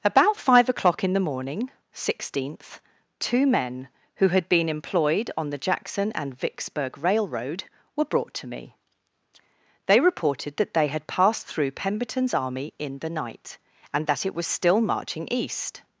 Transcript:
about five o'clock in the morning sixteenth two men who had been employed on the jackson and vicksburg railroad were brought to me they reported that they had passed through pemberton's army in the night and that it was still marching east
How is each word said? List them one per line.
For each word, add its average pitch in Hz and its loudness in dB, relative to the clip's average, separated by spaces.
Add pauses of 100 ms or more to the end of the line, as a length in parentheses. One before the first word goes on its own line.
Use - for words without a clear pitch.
about 311 6
five 247 6
o'clock 185 2
in 185 2
the 196 4
morning 151 -2 (240)
sixteenth - -6 (400)
two 254 2
men 131 0 (280)
who 190 4
had 180 0
been 170 4
employed 160 0
on 147 -4
the 143 -6
jackson 202 -2
and 139 -6
vicksburg - -6
railroad 160 -2 (300)
were 302 0
brought - 0
to - -10
me 120 -10 (1120)
they 208 6
reported 151 0
that - 0
they 156 2
had 147 -4
passed 202 2
through 139 -2
pemberton's 233 -2
army 131 -2
in 139 -6
the 160 -6
night - -8 (340)
and 147 0
that 139 -2
it - -2
was 165 -4
still 185 2
marching 151 -2
east - -6 (160)